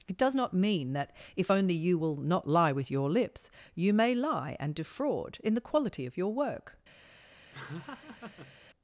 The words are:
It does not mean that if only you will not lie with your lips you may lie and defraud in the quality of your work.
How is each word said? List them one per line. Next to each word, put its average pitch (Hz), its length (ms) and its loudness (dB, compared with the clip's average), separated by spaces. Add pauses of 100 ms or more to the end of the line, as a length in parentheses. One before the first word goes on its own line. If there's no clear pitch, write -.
It 185 100 -8
does 262 180 2
not 254 200 0
mean 185 400 2
that 143 200 -4 (220)
if 185 160 0
only 190 260 4
you 170 240 2
will 156 200 0
not 147 300 0
lie 156 260 4
with 135 180 -2
your 135 180 2
lips 208 400 0 (260)
you 190 180 2
may 233 220 4
lie 240 440 -2
and 147 160 -4
defraud 170 680 -4
in 220 120 2
the 240 60 0
quality 226 440 -2
of 123 120 -8
your 190 160 -2
work. 254 460 -6 (2000)